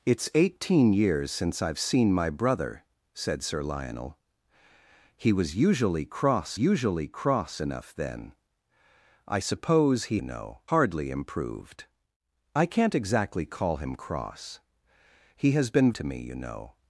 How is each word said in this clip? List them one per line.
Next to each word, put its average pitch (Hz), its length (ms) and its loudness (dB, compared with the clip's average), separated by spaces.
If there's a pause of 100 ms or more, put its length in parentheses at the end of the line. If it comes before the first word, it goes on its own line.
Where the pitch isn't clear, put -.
"It's - 300 0
eighteen 156 600 4
years 85 380 2
since 87 300 -2
I've 82 160 -2
seen 120 340 2
my 85 200 2
brother," 78 540 -2 (280)
said 71 300 -4
Sir 76 180 -4
Lionel. 67 560 -6 (1000)
"He - 160 2
was 90 240 2
usually 113 500 4
cross 123 520 0
usually 113 500 2
cross 123 520 -2
enough 69 340 -6
then. 60 400 -8 (960)
I 101 140 -2
suppose 143 640 2
he 107 160 -2
know 57 480 -10
hardly 85 420 0
improved?" 60 760 -8 (680)
"I 160 100 2
can't 226 300 0
exactly 101 500 -2
call 85 300 -4
him 67 180 -6
cross. - 680 -10 (760)
He 139 160 2
has 139 180 0
been 131 240 4
to - 80 -8
me, 67 180 -6
you 62 140 -12
know." 58 400 -12 (140)